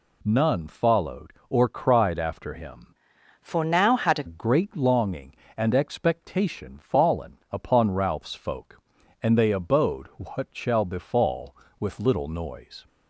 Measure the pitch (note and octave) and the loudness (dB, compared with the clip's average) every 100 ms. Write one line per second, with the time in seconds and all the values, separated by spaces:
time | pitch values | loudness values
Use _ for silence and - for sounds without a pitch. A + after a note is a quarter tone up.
0 | _ _ G#2 A#2 D#3 G2+ D#2 - A#2 A2 | _ _ 0 2 2 0 -6 -2 2 2
1 | D2+ B1+ D#2 - _ A#2 A#2+ - - A#2+ | 0 -10 -18 -20 _ 2 2 0 2 4
2 | G2 E2+ D#2+ - D2+ C#2+ D#2 - - _ | 4 0 -4 -6 -12 -12 -14 -16 -20 _
3 | _ _ _ _ - E3+ D#3+ E3+ G#3 B3 | _ _ _ _ -6 -4 0 2 2 2
4 | F3 D3+ G#2 E2 A2+ C#3+ G3+ - B2+ B2 | 0 -2 -4 -6 0 2 0 -2 0 2
5 | G#2 D#2 C2+ _ - - A2+ B2+ D3 - | 0 -6 -12 _ -18 -2 0 2 -2 -2
6 | E3 E3 - F#3 G3+ - B1+ C#2 _ C3+ | -2 -2 -6 -2 -2 -4 -16 -18 _ 2
7 | E3 G2 - - _ G2 - B2 A2 F#2+ | 2 0 -6 -20 _ -10 2 2 4 2
8 | F#2+ D2+ - - - B1+ - - _ _ | 0 -2 -8 -10 -8 -8 -12 -20 _ _
9 | _ _ A2+ A2+ A2 F#2+ E2+ C#3+ B2 C2+ | _ _ 2 4 4 0 2 2 2 -2
10 | - - - - C3 - - A#2 F#2+ F2+ | -12 -14 -10 -8 -10 -8 -2 0 0 -6
11 | - A#2+ F#2 B1+ - _ _ _ G2+ - | -2 0 0 -2 -12 _ _ _ -8 -2
12 | G#2+ G2 D2 E2 E2 B1 - - _ _ | 0 0 -4 -6 -8 -12 -18 -20 _ _